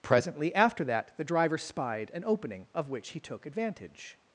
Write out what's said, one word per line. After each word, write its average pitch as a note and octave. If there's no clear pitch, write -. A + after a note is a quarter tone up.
Presently D3
after G#3
that A2+
the D#3
driver E3
spied A#2
an F3
opening, D3+
of D3
which B2
he D#3+
took -
advantage. D3+